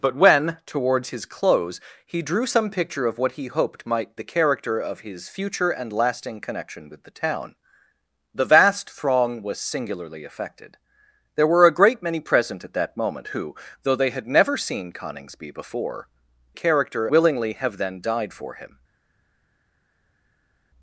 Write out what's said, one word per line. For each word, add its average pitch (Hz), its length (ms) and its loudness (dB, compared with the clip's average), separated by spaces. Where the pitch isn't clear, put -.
But 127 140 0
when, 160 500 4
towards 127 440 0
his 117 160 -8
close, 95 540 0
he 170 180 -4
drew 190 240 -2
some 214 240 0
picture 160 340 -4
of 113 140 0
what 127 140 0
he 135 140 -10
hoped - 380 -2
might 117 320 -2
the 110 100 -10
character 139 540 0
of 92 220 -6
his 95 280 -12
future 190 440 -4
and 120 200 -6
lasting 113 480 -2
connection 85 480 -10
with 76 140 -18
the - 80 -20
town, 135 460 -6
the 127 120 0
vast 160 440 6
throng 120 540 0
was 101 160 -6
singularly 87 640 -8
affected. - 540 -12
There 156 140 4
were 175 180 8
a 156 80 6
great 208 260 4
many 165 200 -4
present 117 420 0
at - 120 -16
that 85 220 -2
moment 92 320 -4
who, 80 280 -6
though 135 140 2
they 131 140 2
had 120 180 -10
never 196 280 4
seen 92 360 -8
Coningsby 73 580 -12
before, 76 560 -8
character 139 540 0
willingly 131 480 4
have 110 240 -4
then 92 220 -4
died 110 320 -2
for 64 220 -12
him. - 240 -18